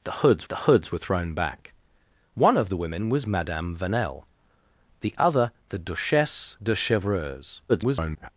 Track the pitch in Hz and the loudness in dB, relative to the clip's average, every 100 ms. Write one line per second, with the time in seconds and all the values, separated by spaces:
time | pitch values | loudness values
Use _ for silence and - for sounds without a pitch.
0 | - - 147 95 - - - 120 - 85 | -8 2 4 4 -2 -2 4 4 4 -8
1 | - 92 85 80 80 - - _ _ _ | -2 -2 -2 -4 -4 -6 -20 _ _ _
2 | _ _ _ - 170 226 101 90 85 82 | _ _ _ 2 4 4 2 -2 -2 -2
3 | 110 139 110 95 85 80 87 85 92 113 | -2 -2 0 -2 -2 -4 -4 -4 -2 -2
4 | 90 67 - _ _ _ _ _ _ _ | -2 -6 -18 _ _ _ _ _ _ _
5 | 104 - 170 143 120 _ _ 95 85 85 | -8 2 2 4 0 _ _ -10 -6 -6
6 | - 147 147 - - - 104 107 - 110 | 2 2 2 -2 -6 -6 -2 -2 2 0
7 | 98 98 73 67 - - - 110 92 - | 2 -2 -4 -8 -12 -14 0 0 2 0
8 | 80 76 - | -2 -6 -12